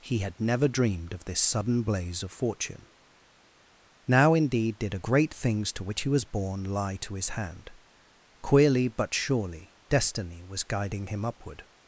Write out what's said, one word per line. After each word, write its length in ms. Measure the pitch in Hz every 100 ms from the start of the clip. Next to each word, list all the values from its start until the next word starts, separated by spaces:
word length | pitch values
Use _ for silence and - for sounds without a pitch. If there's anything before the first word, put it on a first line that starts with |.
He 180 | - 120
had 220 | 98 -
never 260 | 110 123 143
dreamed 460 | 127 120 90 85
of 120 | 90
this 140 | - 90
sudden 440 | - 107 104 120
blaze 400 | 110 98 87 85
of 80 | 95
Fortune. 560 | - 120 101 - - - _ _ _ _ _ _ _ _ _ _ _ -
Now, 260 | 127 151
indeed, 460 | 160 147 120 113 107
did 140 | 104
a 60 | 95
Great 360 | 110 131 156
Things 400 | - 123 107 104
to 100 | -
which 180 | 92 107
he 60 | 139
was 160 | 143
born 380 | - 104 95 95
lie 320 | 95 98 98 95
to 180 | -
his 140 | 98 -
hand. 440 | - 95 87 - - _ _ _ _ _ _
Queerly 460 | - 139 147 127 123
but 260 | - 104
surely 640 | - - 131 95 82 90 _ _
Destiny 540 | 143 - 120 87 85
was 200 | 90 95
guiding 440 | - 104 101 98 98
him 180 | 104
upward. 400 | 113 - 85 76 - _